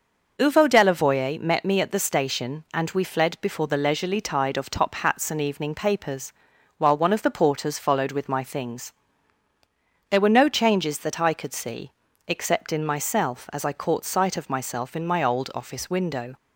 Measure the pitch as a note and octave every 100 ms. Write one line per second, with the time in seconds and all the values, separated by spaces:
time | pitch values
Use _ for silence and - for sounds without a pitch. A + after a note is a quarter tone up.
0 | _ _ _ - C#4+ D#4 D4+ A#3 F#3+ E3+
1 | D3 C3+ C3 D3+ E3 E3 F#3 G3 D#3 G3
2 | - D#3 C3+ - B2 D3+ - D#3+ E3 F#3
3 | F3+ E3 D#3+ - G3 - D3+ C#3+ D3 D3
4 | F#3 G#3 - D3 C3+ C3+ C3+ - - -
5 | - - - D#3 C#3+ C#3 D3+ D#3 G#3 G3+
6 | - C3+ - _ _ _ _ _ D3+ D3
7 | E3+ A3 F#3+ - D3+ C#3 D3+ D3 - C#3
8 | C3+ C#3 C#3 C3 C3 D3 A#2+ A#2+ - _
9 | _ _ _ _ _ _ _ _ _ _
10 | _ G3+ G#3 A3+ D4 - A3+ G3+ D#3 D3
11 | D#3 - E3 D#3 D3 - A#2+ A#2 - _
12 | _ _ - F3 - E3+ - D#3 D#3 D3
13 | - A3 D3+ B2+ - E3+ D3 - - D#3+
14 | - F#3 F#3+ F3 - C3 - B2 B2+ D#3+
15 | E3+ F3 C3 B2 C3 B2 - C3 - F3+
16 | F3+ C#3 A#2+ B2+ _